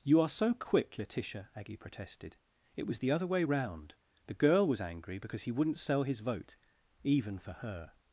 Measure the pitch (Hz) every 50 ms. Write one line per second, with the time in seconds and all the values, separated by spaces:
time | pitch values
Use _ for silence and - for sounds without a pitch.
0 | _ 139 151 160 160 156 - - 214 233 240 - - - - 156 - - - -
1 | 101 - - 131 - - - 104 95 - _ 107 101 104 101 - - - - -
2 | 98 - - _ - 90 - _ _ _ _ _ _ _ _ - - - 120 110
3 | 131 127 143 165 185 175 185 185 170 143 143 139 131 107 85 80 76 78 - _
4 | _ _ _ _ _ - - - 147 143 170 196 202 165 127 - 98 85 85 85
5 | 82 - 92 98 - 110 - - - 127 117 127 156 156 - - - - 143 143
6 | 139 131 135 110 107 127 113 85 - - - _ _ _ _ _ _ _ _ _
7 | - 143 143 143 104 107 98 92 - 110 90 - - 113 98 85 80 - _ _
8 | _ _